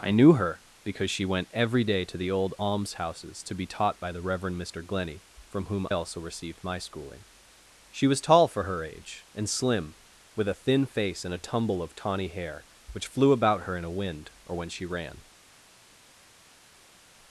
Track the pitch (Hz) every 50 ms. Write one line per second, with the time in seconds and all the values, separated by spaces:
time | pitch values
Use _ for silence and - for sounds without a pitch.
0 | - 101 101 110 131 156 165 117 92 85 80 - - - - - - 107 95 -
1 | 98 92 - - 98 92 95 92 87 - - 113 120 113 120 127 117 107 101 92
2 | 90 - - 87 90 90 95 95 95 95 92 - 104 101 104 104 101 - - -
3 | 85 82 82 - - 78 78 - - - 104 90 92 - - - 107 104 - -
4 | 90 87 87 87 87 92 92 90 92 92 90 87 85 - - 85 82 87 101 95
5 | 90 85 73 - - - - - - - - 101 92 - 104 98 92 - 98 87
6 | 82 - - 87 82 82 - - - 82 80 - - 90 90 90 - - - 78
7 | 71 69 60 73 101 - - - - - - - - - - - - - - -
8 | 139 135 139 135 - - 160 170 165 127 - 104 90 92 92 85 80 78 - 82
9 | - - - - - - - 104 107 101 - - 131 127 120 101 80 76 78 -
10 | - - - - - - - 107 104 101 92 - - 131 131 139 139 131 - 117
11 | 104 95 87 - - 90 87 87 - - - 117 113 107 98 90 85 82 - -
12 | - 104 98 95 95 87 82 92 87 78 76 73 - - - - - - - 104
13 | - - - 127 135 139 139 117 110 107 107 95 - 98 90 87 85 85 85 95
14 | 98 92 80 76 80 - - - - - 90 85 85 82 - - 92 85 87 87
15 | 82 67 71 71 - - - - - - - - - - - - - - - -
16 | - - - - - - - - - - - - - - - - - - - -
17 | - - - - - -